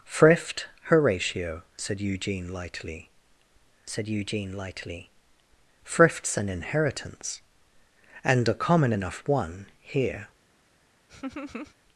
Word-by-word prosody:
"Thrift, 160 0 +5 0.2
Horatio!" 90 - +2
said 105 -2 -5
Eugene 95 -2 -4
lightly 85 -3 -10 0.8
said 110 -1 -6
Eugene 105 -2 -4
lightly. 90 -2 -10 0.7
"Thrift's 165 -1 +5
an 100 - -2
inheritance, 115 - -3 0.8
and 125 -3 +4
a 115 - +3
common 155 -5 +4
enough 100 -5 -3
one 100 - -2
here. - - -3
100 Hz, 85 wpm, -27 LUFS, 90-130 Hz, 0.8 s, Thrift